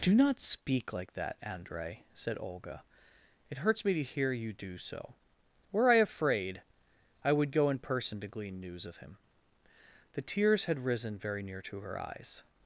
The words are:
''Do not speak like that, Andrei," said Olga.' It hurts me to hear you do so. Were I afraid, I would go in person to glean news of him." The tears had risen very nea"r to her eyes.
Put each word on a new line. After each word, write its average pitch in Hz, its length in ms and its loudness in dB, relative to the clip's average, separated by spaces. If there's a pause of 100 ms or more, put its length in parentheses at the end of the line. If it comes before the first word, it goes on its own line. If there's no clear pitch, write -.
''Do 185 140 6
not 269 240 6
speak - 520 0
like 92 220 -6
that, - 300 -6
Andrei," 85 560 -8 (140)
said - 260 -4
Olga.' 90 440 -10 (680)
It 131 80 -8
hurts 214 260 0
me 196 80 2
to 160 100 0
hear 135 280 -2
you 113 200 -4
do 95 280 -10
so. - 340 -10 (580)
Were 240 200 6
I 240 40 8
afraid, 117 680 2 (640)
I 139 80 4
would 147 200 4
go 147 180 4
in 135 80 2
person 123 440 -2
to 101 60 -8
glean 98 320 -8
news 87 280 -8
of 85 100 -12
him." 71 200 -16 (1000)
The 139 80 -4
tears 208 420 4
had 139 200 0
risen 117 320 0
very 101 260 -4
nea"r 95 180 -8
to 98 200 -8
her 98 180 -6
eyes. - 420 -8 (240)